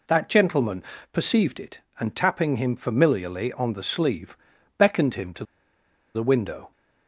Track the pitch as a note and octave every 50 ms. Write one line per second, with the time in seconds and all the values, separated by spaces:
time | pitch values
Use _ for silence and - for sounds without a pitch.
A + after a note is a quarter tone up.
0 | _ - D#3+ D#3+ - - - G#3+ G3 F3 - D3 A#2+ G2+ G2 F#2 - - - -
1 | - _ - E3 C#3 - - A3+ G3 - - - D#2 - - - _ _ _ -
2 | - G#2+ - - - F#3 - - E3+ D3+ C3+ A2+ C3 B2 A#2+ - - B2+ A2 A#2+
3 | E3 D#3 B2 F#2+ F2+ F2+ F2+ F2+ G#2+ B2+ - - B2+ A#2+ G#2 G2 F#2+ - - -
4 | E3 C#3+ A#2 - A2+ - - _ _ _ _ _ _ _ _ _ G3+ G3+ - -
5 | D3+ C3 - - G2 F2+ E2+ - A2 _ _ _ _ _ _ _ _ _ _ _
6 | _ _ _ A2+ A2+ B2 C3+ B2 G2+ F2 D2+ - - - _ _ _ _ _ _
7 | _